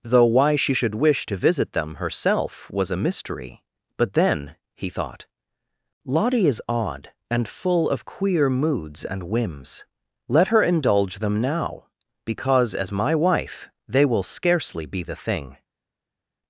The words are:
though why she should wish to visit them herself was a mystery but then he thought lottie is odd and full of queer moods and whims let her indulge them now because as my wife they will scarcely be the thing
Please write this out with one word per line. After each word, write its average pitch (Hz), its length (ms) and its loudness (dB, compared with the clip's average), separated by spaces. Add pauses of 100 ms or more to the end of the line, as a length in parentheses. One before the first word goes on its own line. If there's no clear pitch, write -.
though 120 220 6
why 131 300 4
she 143 180 0
should 113 220 0
wish 143 320 2
to 101 100 -4
visit 143 380 0
them 78 220 -4
herself 87 720 -4
was 98 200 -2
a 90 60 -2
mystery 76 640 -4 (360)
but 107 160 0
then 92 420 0 (200)
he 92 140 -6
thought - 380 -6 (800)
lottie 196 440 2
is 120 200 2
odd 92 420 -4 (200)
and 120 180 0
full 175 420 0
of - 160 -2
queer 170 440 0
moods 127 560 -2
and 95 180 -6
whims 87 640 -4 (420)
let 147 200 4
her 226 140 4
indulge 113 580 2
them 104 200 0
now 135 460 -4 (400)
because 123 500 0
as 95 160 -4
my 113 240 0
wife 151 540 -2 (180)
they 131 160 4
will 117 200 2
scarcely 156 640 0
be 87 160 -6
the 82 140 -6
thing 71 420 -6 (920)